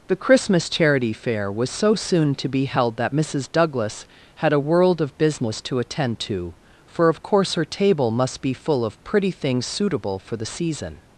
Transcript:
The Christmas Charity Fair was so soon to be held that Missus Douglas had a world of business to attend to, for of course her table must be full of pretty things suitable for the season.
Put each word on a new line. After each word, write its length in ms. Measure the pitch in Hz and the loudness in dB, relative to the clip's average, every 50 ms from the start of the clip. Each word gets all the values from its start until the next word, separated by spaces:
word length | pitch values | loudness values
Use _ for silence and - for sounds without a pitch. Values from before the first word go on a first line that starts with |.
| _ | _
The 80 | - 190 | -4 -4
Christmas 520 | - - - 262 254 - - 196 170 - - | -2 4 4 4 4 6 2 2 2 2 -2
Charity 440 | - - 170 151 143 135 123 113 110 | -2 2 2 4 4 2 0 -2 -4
Fair 360 | - - 127 113 107 101 101 | -4 -4 -4 -2 -2 -2 -4
was 200 | 98 110 123 127 | -2 -4 -4 -4
so 260 | - - 214 214 214 | -2 0 2 2 2
soon 400 | - - - 190 170 156 143 135 | 0 0 0 2 2 2 2 0
to 140 | - - 139 | -2 -4 -2
be 160 | 127 135 139 | -2 -2 -2
held 320 | 127 - 143 123 120 113 | 0 0 0 0 0 0
that 180 | - 120 - | -2 -4 -2
Missus 340 | 135 151 156 - - 147 123 | 0 0 -2 0 -4 -6 -6
Douglas 600 | - - 160 170 165 139 123 107 107 - - - - - - - - _ | -2 2 2 2 2 2 -4 -4 -4 -6 -10 -18 -20 -20 -20 -20 -20 _
had 160 | - - 156 | -2 0 2
a 80 | 147 143 | 2 2
world 420 | 139 147 165 175 180 185 180 160 | 2 2 4 4 4 4 4 2
of 140 | 160 131 - - | -2 -4 0 0
business 420 | 156 156 147 - 131 110 110 - | 0 0 2 0 -4 -4 -4 -6
to 160 | _ - 139 123 | _ -4 -4 -4
attend 400 | 117 _ - - 143 120 110 - | -4 _ -2 -2 -2 -2 -2 -4
to, 340 | - - 110 92 87 87 - _ _ - - _ _ | -4 -6 -4 -4 -4 -8 -10 _ _ -20 -20 _ _
for 220 | _ - - 170 165 | _ -2 2 2 2
of 120 | 151 - | 2 0
course 340 | - - 214 196 190 - - | -2 0 2 2 2 2 -2
her 100 | 175 160 | -4 -4
table 460 | - - - 202 202 196 143 131 113 | -4 -2 0 2 2 2 2 2 0
must 300 | 110 123 127 127 - - | 2 0 0 0 -2 -4
be 120 | - 135 | -4 -4
full 320 | 127 - - - 151 127 117 | -4 -4 -2 -2 0 0 0
of 180 | 110 - _ _ | -4 -6 _ _
pretty 280 | - - 208 190 190 | -2 0 0 0 0
things 340 | 170 - - 139 127 123 117 | -4 -2 -2 0 0 0 -2
suitable 520 | - - - 202 202 156 113 - 104 95 95 | -4 -4 -4 -2 -2 -2 -2 -4 -4 -6 -6
for 180 | - - 120 | -6 -8 -8
the 100 | 107 110 | -8 -8
season. 540 | - - - 175 165 151 - 101 85 76 71 _ _ _ | -10 -6 -6 -4 -4 -4 -6 -8 -10 -12 -14 _ _ _